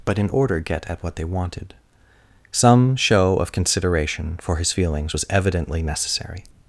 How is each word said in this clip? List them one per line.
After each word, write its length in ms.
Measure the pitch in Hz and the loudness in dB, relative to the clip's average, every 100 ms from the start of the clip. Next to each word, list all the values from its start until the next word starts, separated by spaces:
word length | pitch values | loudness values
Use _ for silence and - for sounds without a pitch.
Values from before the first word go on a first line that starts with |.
But 140 | - 101 | -2 0
in 100 | 101 | 0
order 320 | 135 135 85 | 0 0 0
get 300 | 80 80 - | -2 -6 -6
at 120 | 85 | -8
what 120 | 85 - | -8 -6
they 80 | |
wanted, 500 | 82 92 90 - 92 - _ _ _ _ _ _ _ | -6 -4 -4 -8 -16 -18 _ _ _ _ _ _ _
some 440 | - 120 123 127 131 | 4 6 8 6 2
show 400 | - 104 92 95 | 2 4 4 2
of 160 | 85 | 0
consideration 840 | - 87 - 90 82 76 - 80 82 | -2 0 0 0 0 -2 -4 -8 -6
for 140 | - 80 | -4 -2
his 160 | 85 | -2
feelings 460 | - 87 76 78 | 0 0 0 -4
was 120 | 78 - | -6 0
evidently 520 | 98 95 87 - 82 | 0 2 -2 -4 -4
necessary. 640 | 80 76 - - - 85 - - | -4 -4 -4 -6 -8 -14 -16 -20